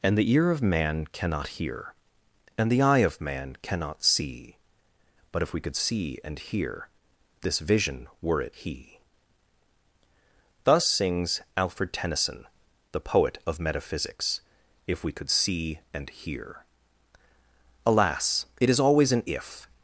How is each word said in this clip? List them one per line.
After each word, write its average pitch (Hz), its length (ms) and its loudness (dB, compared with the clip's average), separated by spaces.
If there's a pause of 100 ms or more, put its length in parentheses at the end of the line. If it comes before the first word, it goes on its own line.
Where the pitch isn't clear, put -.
"'And 98 140 4
the 110 140 4
ear 160 180 4
of 156 140 0
man 80 480 2
cannot 80 360 -2
hear, - 460 -8 (640)
and 113 140 2
the 123 100 4
eye 139 180 6
of 92 220 2
man 67 400 -8
cannot 78 420 -6
see, - 520 -2 (760)
But 90 120 -2
if - 100 -6
we 82 80 -4
could 73 140 -8
see 85 480 -4
and 76 160 -10
hear, - 480 -6 (540)
this 90 180 -2
vision 78 480 0 (120)
were 80 220 0
it - 140 -8
He?' 65 440 -10 (1600)
Thus 160 240 6
sings 87 540 0 (160)
Alfred 92 360 -2
Tennyson, - 520 -4 (460)
the 80 80 -4
poet - 480 2
of 82 140 -4
metaphysics: - 800 -4 (460)
'if 90 180 -2
we 78 80 -2
could - 180 -8
see 82 480 -2 (140)
and 71 160 -8
hear.' - 540 -10 (1200)
Alas! 104 640 2 (120)
it 123 100 4
is 127 120 4
always 139 320 6
an 117 120 2
'if!' - 420 -8 (160)